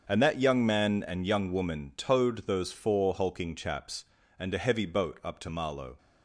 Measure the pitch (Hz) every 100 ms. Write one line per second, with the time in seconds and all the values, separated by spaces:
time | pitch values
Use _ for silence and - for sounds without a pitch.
0 | - 101 143 131 131 127 113 107 104 104
1 | - 90 92 104 92 92 90 76 71 -
2 | - 131 123 110 104 95 87 - 110 101
3 | 95 90 92 85 85 78 90 71 - -
4 | - _ _ - 95 92 113 113 92 95
5 | 85 - 82 - 92 82 80 71 64 64
6 | _ _